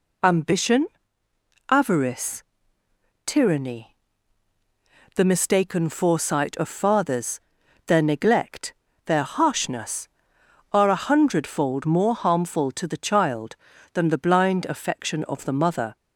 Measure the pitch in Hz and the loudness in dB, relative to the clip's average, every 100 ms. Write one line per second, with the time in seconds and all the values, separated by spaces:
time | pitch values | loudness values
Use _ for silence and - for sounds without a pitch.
0 | _ _ 185 175 147 190 - 240 330 _ | _ _ 2 2 0 -2 2 2 0 _
1 | _ _ _ _ _ _ - 269 269 170 | _ _ _ _ _ _ 0 2 4 2
2 | 127 123 - - _ _ _ _ _ _ | 0 -4 -10 -10 _ _ _ _ _ _
3 | _ _ - 302 233 151 131 117 - _ | _ _ -2 2 2 2 -4 -10 -16 _
4 | _ _ _ _ _ _ _ _ _ _ | _ _ _ _ _ _ _ _ _ _
5 | _ - 185 180 - 196 190 180 165 - | _ 0 2 2 2 0 2 -2 -4 0
6 | 180 165 - 151 147 - 165 - 196 208 | 0 0 0 -2 -2 -4 -8 -2 0 0
7 | 175 123 117 - _ _ _ _ - 165 | 0 -4 -6 -12 _ _ _ _ 2 2
8 | 156 147 208 226 - - - _ _ _ | 4 2 2 2 0 -14 -16 _ _ _
9 | - 156 139 - 320 - - 123 107 - | -2 -2 -2 0 0 0 -6 -8 -8 -12
10 | - _ _ _ _ _ _ 202 202 190 | -12 _ _ _ _ _ _ 2 2 2
11 | - 294 294 170 139 - 139 131 156 170 | 2 2 4 2 -4 -4 -2 -2 0 2
12 | 208 226 180 170 175 165 135 - 165 - | 2 0 0 0 0 -2 -4 -4 -8 -8
13 | - 208 170 117 110 - _ - _ - | 0 2 2 -4 -10 -16 _ -20 _ -2
14 | 165 147 175 180 190 185 - 151 - - | 0 0 2 2 4 0 -4 -6 -6 -6
15 | - 151 - 135 - 135 170 160 113 - | -6 -6 -6 -6 -4 0 0 0 -6 -8
16 | _ | _